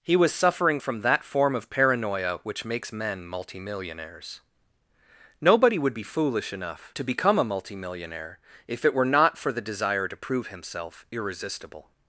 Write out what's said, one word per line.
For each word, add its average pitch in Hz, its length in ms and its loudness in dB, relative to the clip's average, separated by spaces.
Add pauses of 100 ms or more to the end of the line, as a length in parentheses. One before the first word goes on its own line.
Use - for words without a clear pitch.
He 170 120 4
was 175 180 6
suffering 170 480 2
from 117 220 -4
that 127 220 2
form 139 300 2
of 117 140 -4
paranoia 104 720 2
which - 220 -8
makes 117 280 -6
men 107 340 -4
multimillionaires. 90 1120 -10 (1000)
Nobody 220 360 6
would 139 160 0
be 113 100 -8
foolish 127 500 -2
enough 87 400 -8
to 143 100 -6
become 185 340 2
a 143 60 4
multimillionaire 90 960 -6 (260)
if 120 200 -4
it 143 80 6
were 131 120 4
not 147 320 4
for 135 140 -2
the 113 100 -4
desire 101 460 -2
to 110 80 -8
prove 127 320 -4
himself 85 640 -10
irresistible. 95 760 -8 (180)